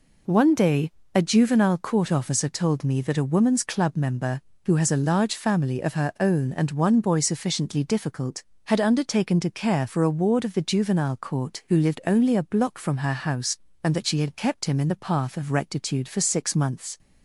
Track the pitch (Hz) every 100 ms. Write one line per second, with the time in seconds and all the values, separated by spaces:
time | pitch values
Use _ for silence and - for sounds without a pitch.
0 | _ _ - 185 294 294 180 143 160 -
1 | - - 165 220 240 240 202 175 - 226
2 | 175 151 131 135 147 - 170 143 135 135
3 | 131 151 135 170 240 254 - - 170 156
4 | 139 123 127 131 - - - 160 160 143
5 | 147 180 214 - 220 196 135 127 160 156
6 | 147 - 196 165 131 - 151 147 175 233
7 | 208 160 147 160 185 - 143 151 139 220
8 | 151 - 127 - - - - 220 214 240
9 | 285 220 185 175 165 - 226 165 127 170
10 | 160 156 190 240 226 190 156 190 208 180
11 | 143 131 - 139 127 - _ 165 156 156
12 | - 208 254 226 165 208 247 - - 135
13 | 139 131 - 131 127 - - - 165 165
14 | - 151 147 - 254 - - 139 147 185
15 | - 160 131 - 143 139 139 143 - 135
16 | 131 202 - 165 - 156 139 123 - -
17 | _ _